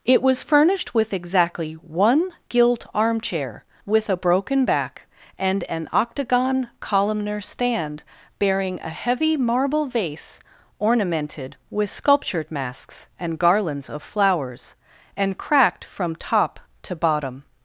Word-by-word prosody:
It 250 +2 +5
was 260 -1 +3
furnished 315 +2 +3
with 220 -2 +2
exactly 175 -3 0
one 200 - +2 0.2
gilt 240 -1 +3
armchair, 210 - -1 0.2
with 220 +1 +1
a 190 - +2
broken 195 +10 +2
back, - - -1 0.3
and 190 0 0
an 165 -1 -5
octagon 250 +1 +1
columnar 210 +1 0
stand 165 -12 -2 0.4
bearing 190 -2 0
a - - -7
heavy 250 - 0
marble 270 +4 +1
vase 195 - -4 0.4
ornamented 165 - -1
with 210 -1 -1
sculptured 190 - +1
masks 135 -4 -7
and 165 -2 -4
garlands 170 -6 +2
of 150 - -7
flowers, 180 - 0 0.4
and 195 -1 0
cracked 280 -5 +3
from 170 -4 -4
top - - 0 0.2
to 180 - -7
bottom. 150 -5 -1
200 Hz, 120 wpm, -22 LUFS, 165-245 Hz, 0.4 s, It